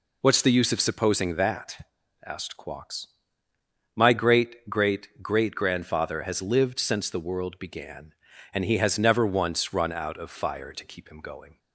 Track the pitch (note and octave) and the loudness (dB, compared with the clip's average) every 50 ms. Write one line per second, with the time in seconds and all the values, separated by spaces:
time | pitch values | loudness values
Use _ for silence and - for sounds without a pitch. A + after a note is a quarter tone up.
0 | _ _ _ _ - C3 C3+ - - C3+ B2 B2 A#2+ - A#2+ G#2 - - - - | _ _ _ _ 2 4 4 6 4 4 6 6 4 2 0 -2 -2 -2 0 2
1 | A2+ G#2+ G2+ - G2 F2 E2 D#2+ F#2+ G#2+ G2 - - - - - - _ _ _ | 2 2 2 2 0 -2 0 0 0 0 0 -4 -10 -16 -18 -18 -20 _ _ _
2 | _ _ _ _ - - D2+ D#2 - - - - - D#2 D2 C#2 - _ - - | _ _ _ _ -14 -14 -12 -12 -10 -12 -14 -14 -12 -12 -12 -12 -12 _ -14 -14
3 | - _ _ _ _ _ _ _ _ _ _ _ _ _ _ _ _ _ _ A2 | -14 _ _ _ _ _ _ _ _ _ _ _ _ _ _ _ _ _ _ 4
4 | A2+ A#2+ A#2+ G#2 A2+ A#2 A#2+ A#2+ A#2+ A#2 - - _ G#2+ - G#2+ G#2 G2+ G2+ G2 | 6 6 6 6 4 6 6 6 4 0 -6 -20 _ -4 0 2 2 2 2 -2
5 | - _ _ - F#2 - G2+ A2 A2+ G#2 - - G2+ F#2 F#2 F2+ F2 - - D#2+ | -6 _ _ -16 -6 0 2 2 2 0 -2 -2 0 0 0 -2 -2 -2 -2 -2
6 | D#2+ - D#2+ D#2 D2 F#2+ F2+ - F#2+ F#2+ A#2 C3 C3+ B2+ B2+ - - - A#2 G#2 | 0 -2 -2 -6 -4 -6 -6 -6 -2 0 2 2 2 2 -2 -6 -2 -2 -2 -2
7 | G2+ - - F#2 D#2+ F2 F#2 F2+ F#2 F#2 F#2 _ F#2+ F2 - E2 D2 C#2+ C#2+ D2 | -2 -4 -6 -6 -4 -4 -4 -4 -4 -6 -8 _ -14 -12 -12 -12 -12 -12 -16 -18
8 | D#2 D#2 _ _ _ _ - - - - - G2 F#2 F#2+ A2+ F#2+ A2 G2+ - G#2 | -18 -20 _ _ _ _ -20 -20 -20 -8 -4 -4 0 0 2 2 2 2 2 2
9 | G#2 A2+ A2+ A#2+ A#2 G2+ F#2+ F#2+ F2 E2+ E2 - - - - F#2 E2 E2 E2+ E2+ | 4 4 4 4 2 2 2 0 0 0 -2 -4 -6 -2 -2 -2 -2 -2 -2 -6
10 | D#2+ D#2 D#2+ - E2+ D#2+ - - - D#2 C#2 C#2 C2+ C#2 C#2 - - - - - | -6 -6 -8 -8 -12 -14 -8 -6 -6 -4 -4 -6 -12 -14 -14 -16 -18 -16 -18 -20
11 | - - D#2+ D#2 D#2 D2+ C#2+ C2+ C#2 D2 D#2 _ _ _ | -20 -18 -20 -16 -14 -14 -14 -14 -18 -20 -20 _ _ _